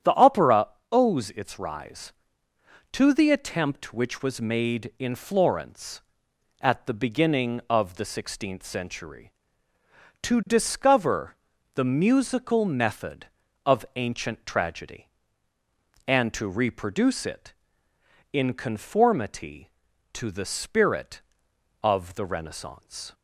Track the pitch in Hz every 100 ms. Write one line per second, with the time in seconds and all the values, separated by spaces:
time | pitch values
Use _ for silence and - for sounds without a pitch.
0 | - - 262 226 147 107 107 _ _ 247
1 | 247 156 101 110 101 - 87 76 - -
2 | - _ _ _ _ _ _ - _ -
3 | 277 277 302 285 - 170 143 139 - 107
4 | 123 - 135 127 110 117 117 117 113 _
5 | 127 123 - 196 165 87 64 - - -
6 | _ _ _ _ _ _ 135 117 - 107
7 | 123 113 160 139 120 120 - 117 95 92
8 | 104 - - - 104 92 - 98 90 -
9 | 80 65 - _ _ _ _ _ _ _
10 | - _ - 240 - 226 - - 269 277
11 | 160 90 69 _ _ _ _ - 127 135
12 | 196 269 247 254 - 226 208 131 113 -
13 | 85 73 - _ _ _ - 127 - 127
14 | 120 117 - 110 - 107 85 - - -
15 | _ _ _ _ _ _ _ _ _ _
16 | - 131 113 - 104 95 123 - 104 107
17 | 254 - - - - _ _ _ _ _
18 | _ _ _ 143 131 123 127 107 - 208
19 | 240 185 101 - 76 73 - _ _ _
20 | _ - 117 92 92 - - 220 190 85
21 | - - _ _ _ _ _ _ 107 98
22 | 87 92 95 87 80 - 76 - _ -
23 | - _